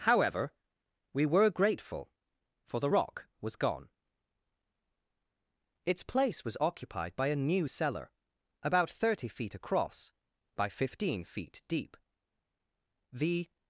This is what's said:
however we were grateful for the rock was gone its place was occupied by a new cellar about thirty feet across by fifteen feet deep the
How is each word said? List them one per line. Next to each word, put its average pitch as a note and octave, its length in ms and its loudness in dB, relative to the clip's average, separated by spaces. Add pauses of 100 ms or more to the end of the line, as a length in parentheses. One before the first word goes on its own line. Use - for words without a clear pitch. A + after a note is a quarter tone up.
however C3 520 2 (600)
we D3 140 2
were G3 240 4
grateful F3+ 600 -2 (540)
for - 140 -2
the C#3 100 2
rock - 400 0 (140)
was A2 160 -6
gone D2+ 320 -2 (2000)
its F3+ 200 -2
place C4 400 0
was A2 160 -4
occupied F#2 560 -2
by C3 100 0
a D3 160 0
new E3 240 2
cellar B2+ 480 -2 (500)
about F3 280 2
thirty A3 400 0
feet - 240 -6
across - 580 -2 (420)
by G2+ 140 0
fifteen B2+ 560 -2
feet - 460 -10
deep D#3 260 -4 (1160)
the E3+ 420 -2 (140)